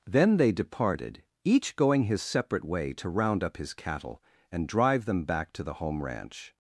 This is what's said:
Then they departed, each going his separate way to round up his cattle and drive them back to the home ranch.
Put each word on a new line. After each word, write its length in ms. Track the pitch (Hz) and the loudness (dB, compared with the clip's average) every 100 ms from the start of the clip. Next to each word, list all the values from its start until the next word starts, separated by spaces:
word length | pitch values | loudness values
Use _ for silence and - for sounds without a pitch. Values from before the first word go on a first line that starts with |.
Then 320 | - 120 196 202 | 2 4 6 6
they 140 | 127 | 4
departed, 680 | 95 95 - 110 76 58 - _ _ | 4 -4 -2 0 0 -6 -12 _ _
each 320 | - 269 - | 2 2 2
going 300 | - 139 139 | 2 4 4
his 180 | 110 104 | 2 0
separate 420 | - 135 - 95 | 0 -2 -2 -4
way 280 | 78 87 71 | -2 -2 -2
to 160 | 69 92 | -6 -4
round 340 | 90 110 101 | 0 2 2
up 140 | 85 - | -2 -6
his 160 | 73 | -10
cattle 480 | - - 76 62 57 _ _ _ | -8 -8 -6 -8 -14 _ _ _
and 160 | 85 80 | -4 -2
drive 380 | 110 131 135 | 2 2 2
them 200 | 107 95 | 0 -2
back 280 | 78 82 85 | -2 -4 -4
to 100 | - | -8
the 100 | 76 | -8
home 280 | - 80 76 | -6 -4 -4
ranch. 540 | 69 57 50 - - _ _ | -4 -8 -12 -14 -18 _ _